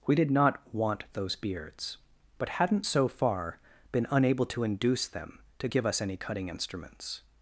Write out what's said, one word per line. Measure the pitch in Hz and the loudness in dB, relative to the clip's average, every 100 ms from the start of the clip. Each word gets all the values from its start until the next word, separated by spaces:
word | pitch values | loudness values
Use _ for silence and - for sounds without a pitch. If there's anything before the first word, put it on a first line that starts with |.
We | - | 2
did | 147 151 | 2 4
not | 139 143 - - | 6 4 4 -8
want | 110 110 104 - | -2 0 -2 -6
those | - 95 | -6 -6
beards, | - 101 90 78 - - - _ _ - - | -4 -4 -4 -8 -10 -12 -12 _ _ -20 -8
but | 131 | -6
hadn't | - 180 208 - | 0 2 2 0
so | 147 131 | 2 2
far | - 127 95 85 - - - - | 2 0 0 -6 -10 -20 -20 -4
been | 123 120 | -2 2
unable | 139 131 127 120 | 4 4 4 0
to | 120 | 0
induce | 113 101 120 127 - | -2 0 0 0 -4
them | 87 78 - - _ | -8 -12 -16 -20 _
to | 127 | -2
give | 127 110 | 0 0
us | - | -2
any | 101 95 | -4 -6
cutting | - 101 90 | -6 -6 -6
instruments. | 80 - 90 76 - - - _ _ | -8 -8 -10 -12 -16 -14 -14 _ _